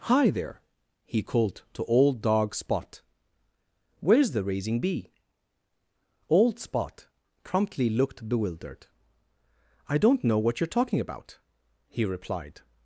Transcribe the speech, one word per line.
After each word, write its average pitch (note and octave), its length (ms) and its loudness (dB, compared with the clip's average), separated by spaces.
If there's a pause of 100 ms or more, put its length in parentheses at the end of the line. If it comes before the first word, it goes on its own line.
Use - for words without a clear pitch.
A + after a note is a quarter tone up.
"Hi, B3+ 260 4
there!" F2 300 -6 (440)
he A2 160 -2
called A2 400 -2 (120)
to - 120 -6
old B2 380 2
dog A2 320 0
Spot. - 460 -6 (1000)
"Where's A3+ 320 2
the A2 120 -2
raising G2 360 -2
bee?" E3+ 320 -4 (1160)
Old G#3 320 4
Spot - 460 -6 (380)
promptly F#3 440 -2
looked A2+ 400 -2
bewildered. F2+ 600 -4 (1000)
"I D3 120 0
don't A#3+ 240 4
know A2 160 2
what A2+ 200 0
you're E3 80 0
talking A#3 320 -2
about," - 380 -10 (500)
he A#2 160 -4
replied. F2+ 580 -6 (240)